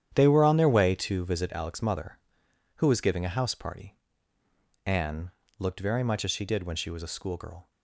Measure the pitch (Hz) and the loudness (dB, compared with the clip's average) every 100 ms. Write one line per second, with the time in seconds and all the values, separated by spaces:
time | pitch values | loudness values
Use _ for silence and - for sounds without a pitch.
0 | _ - 139 147 151 156 160 113 92 92 | _ 4 6 6 6 6 6 6 4 2
1 | - 95 90 85 90 82 82 - 110 90 | -2 -4 -2 -2 -4 -6 -8 -4 -2 -2
2 | - - _ _ _ _ _ _ 156 120 | -6 -16 _ _ _ _ _ _ 2 2
3 | 98 87 90 101 127 - 85 87 92 _ | 2 0 -2 -2 -4 -6 -10 -12 -16 _
4 | _ _ _ _ _ _ _ _ - 95 | _ _ _ _ _ _ _ _ -2 0
5 | 78 78 87 _ _ _ 92 - 98 120 | 0 -4 -10 _ _ _ -6 -4 -2 0
6 | 123 107 98 - 98 - 87 82 - 85 | 0 -2 -4 -6 -4 -4 -2 -6 -6 -8
7 | 82 - 95 87 82 82 _ _ | -10 -8 -8 -8 -10 -16 _ _